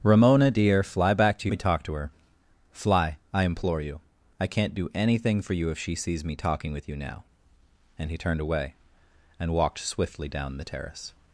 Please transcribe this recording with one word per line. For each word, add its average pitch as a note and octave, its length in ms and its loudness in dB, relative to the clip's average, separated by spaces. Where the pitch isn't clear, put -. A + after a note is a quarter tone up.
Ramona, B2 460 8
dear, G#2 320 4
fly F#2+ 320 2
back G#2 260 2
to G#2 120 -4
me G#2 40 0
talk F2 280 0
to D#2 100 -6
her. D2 180 -6
Fly, E2+ 460 0
I F#2+ 120 2
implore E2+ 380 -2
you. D2 180 -8
I F#2 80 -2
can't G#2 260 -2
do F2+ 220 -4
anything A2 480 0
for F#2+ 100 -4
you E2 160 0
if D#2 80 -4
she - 160 -6
sees D#2+ 300 -4
me D#2 120 -6
talking D#2 360 -4
with D2 160 -8
you D2 80 -8
now;" C2+ 280 -10
and D#2+ 100 -4
he E2 80 -6
turned E2 220 -2
away, D2+ 340 -2
and E2+ 140 0
walked D#2+ 240 2
swiftly - 500 -4
down C#2 300 -6
the C#2 60 -10
terrace. - 500 -12